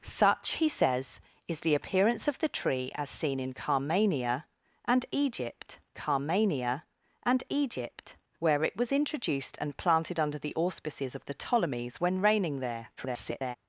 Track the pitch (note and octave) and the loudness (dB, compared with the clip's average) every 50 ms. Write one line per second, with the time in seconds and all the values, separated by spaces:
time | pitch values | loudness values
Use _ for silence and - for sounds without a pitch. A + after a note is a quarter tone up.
0 | - - - - G#3+ G3 G#3+ - - - - - D#4+ D4+ - - F3 C3+ B2+ B2+ | -8 -8 2 4 4 4 4 2 -2 -4 0 2 0 0 2 2 2 2 2 0
1 | C#3 - - - - _ _ _ _ - E3 - - E3 D3 C#3+ - - - F#3 | -4 -6 -10 -12 -14 _ _ _ _ -6 -6 -2 2 2 2 2 0 0 2 4
2 | G3 A3 A#3+ A3+ - D4 C4+ - - D4+ - - - E3 C3+ B2+ B2+ B2+ - - | 4 4 2 2 -2 -2 0 0 -4 -2 -2 -2 0 0 0 0 -2 -6 -4 -6
3 | D3 - - - - C#3+ C3+ C3+ C3 C3 B2+ - - - C#3+ C3+ C#3 D3 E3 G3 | -4 -4 -2 -2 0 0 0 0 -2 -4 -6 -6 -2 0 2 2 2 2 2 4
4 | A3 G#3 E3 C3 B2 A#2+ B2 D3 - _ _ _ _ _ _ _ - - B3 B3+ | 4 4 2 2 2 0 0 -2 -4 _ _ _ _ _ _ _ 0 2 2 2
5 | - - - C#4 C#4+ C4+ - - B2 A#2 - _ - - - - _ _ _ - | 0 0 -2 0 0 0 0 -2 -6 -6 -6 _ -16 -16 -16 -20 _ _ _ -8
6 | - - C#3+ C3+ C#3 D3+ E3+ G#3 A3 G3+ D#3+ C3 B2 B2 B2+ E3 _ _ _ _ | -2 0 0 0 0 0 2 2 4 4 2 2 0 0 -2 -2 _ _ _ _
7 | _ _ _ _ _ - B3+ B3 - _ C4+ C#4+ C#4+ B3 - - A#2+ - _ - | _ _ _ _ _ 2 2 2 0 _ 0 0 0 0 -2 -4 -6 -6 _ -16
8 | _ - - _ _ _ _ _ E3 E3 D3 D3 D#3 - - F#3+ A#3+ - C4+ C#4+ | _ -20 -20 _ _ _ _ _ 2 4 4 4 2 0 0 0 0 2 2 0
9 | D4 - - B3+ - - C#3+ C3+ - - - - D#3 D3 C#3+ - - F3+ E3 D#3+ | 2 0 -2 -4 -2 0 0 0 -2 -6 -6 -4 -6 -6 -6 -2 2 4 4 4
10 | E3 - F3 E3 D#3 D3+ D3 D3 - D3 - - E3+ F#3 - - _ D#3 - - | 2 0 0 0 0 0 -2 -4 -6 -4 -2 0 0 0 -2 -4 _ -8 -6 -4
11 | C#3 B2+ - C#3 _ - C#3 - - - A#3+ A#3 F#3+ D3+ B2+ A#2+ A#2+ B2 - - | -6 -4 -6 -8 _ -8 -8 -8 -2 0 2 2 2 0 -2 -4 -6 -6 -4 -2
12 | F3 F3+ F#3 F#3+ F#3 G#3 G#3+ G#3+ F#3+ D#3+ C#3+ C3+ C3 B2 A#2 A2+ A#2 - _ - | 0 0 2 2 2 4 4 4 0 -2 -2 -4 -4 -4 -6 -6 -10 -14 _ -8
13 | - C3 B2 - - - D3 - C3+ B2+ B2 _ _ | -6 -4 -4 -4 -4 -6 -4 -4 -4 -6 -6 _ _